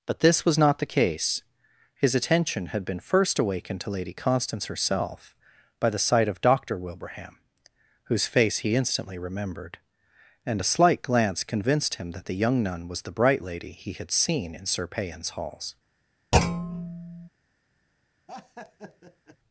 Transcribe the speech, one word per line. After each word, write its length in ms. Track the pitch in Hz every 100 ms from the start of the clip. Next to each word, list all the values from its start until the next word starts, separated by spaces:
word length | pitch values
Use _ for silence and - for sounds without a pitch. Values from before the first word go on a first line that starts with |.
But 160 | - 107
this 240 | 160 170
was 120 | 175 151
not 220 | 151 143
the 120 | -
case: 520 | - 104 78 - - _ _ _ _ _
his 200 | _ 131
attention 520 | 127 - 170 165 - 85
had 160 | 107
been 160 | 95 92
first 380 | - 185 190 -
awakened 440 | 107 92 - 95
to 100 | -
Lady 220 | 98 87
Constance 520 | - 131 127 - 107
herself 680 | - - - 190 113 - - _ _ _ _ _
by 120 | 117
the 80 | 104
sight 280 | - 117 104
of 140 | 98
Doctor 360 | - 170 - 98
Wilbraham, 640 | 90 87 - - 87 - _ _ _ _ _ _
whose 200 | _ 113
face 340 | - 127 110 -
he 160 | 110
instantly 440 | 120 123 - 98 92
remembered; 580 | 90 95 101 85 85 - _ _ _ _ - _
and 160 | - 107
a 160 | -
slight 280 | - 175 139
glance 420 | - 123 107 90
convinced 520 | - 110 107 147 - -
him 160 | 87
that 140 | 87 -
the 160 | 95
young 220 | 113 131
nun 240 | 101 87 87
was 140 | 90
the 180 | - 87
bright 240 | 123 139
lady 300 | 90 87 78
he 200 | - 104
had 200 | 87 85
seen 420 | - - 160 85
in 120 | 82 95
Sir 200 | - 87
Payan's 440 | - 95 80 82
halls. 440 | - 80 - - - _ _ _ _ _ - 175 170 175 175 175 170 170 170 170 _ _ _ _ _ _ _ _ _ - 277 - - - _ 196 _ 180 _ _ 156 _